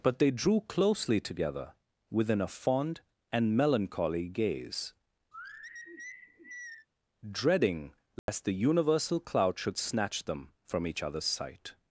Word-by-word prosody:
But 130 -1 +2
they 145 -2 +6
drew 190 - +3
closely 190 - +2
together, - - -5 0.4
within 110 -1 +1
a 95 - -1
fond 140 - -1 0.3
and 115 -2 +2
melancholy 95 - +1
gaze, 115 - -3 2.4
dreading 100 - +2 0.2
lest - - -6
the 100 - 0
universal 155 - +3
cloud 95 - +1
should - - -4
snatch - - -1
them 70 +1 -7
from 85 -1 -2
each 80 - -4
other's 75 +1 -5
sight. - - -3
115 Hz, 115 wpm, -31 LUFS, -, 2.4 s, they